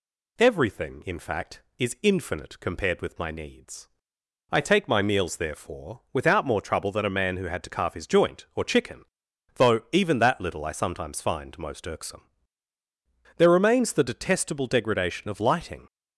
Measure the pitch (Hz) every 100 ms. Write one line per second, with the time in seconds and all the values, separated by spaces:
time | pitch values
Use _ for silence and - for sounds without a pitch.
0 | _ _ _ - 240 196 113 - 78 69
1 | 92 87 - 80 - - _ _ 123 -
2 | 208 185 - 80 65 - - 87 95 85
3 | 90 - 82 80 76 69 67 - - _
4 | _ _ _ _ _ 160 - 208 170 110
5 | 101 101 87 - 80 73 - 71 76 113
6 | _ 135 160 196 139 104 - 95 101 104
7 | 104 95 92 90 92 90 - - 87 85
8 | 80 196 85 67 - - 92 240 - -
9 | _ _ _ _ _ - 127 113 _ 175
10 | 175 131 117 - 87 78 76 - 98 87
11 | 78 71 - 80 69 73 78 67 87 80
12 | - - _ _ _ _ _ _ _ _
13 | _ _ _ _ 170 175 208 254 233 -
14 | 123 113 - 185 - 143 127 127 107 98
15 | 90 - 101 98 110 170 - 71 - _
16 | _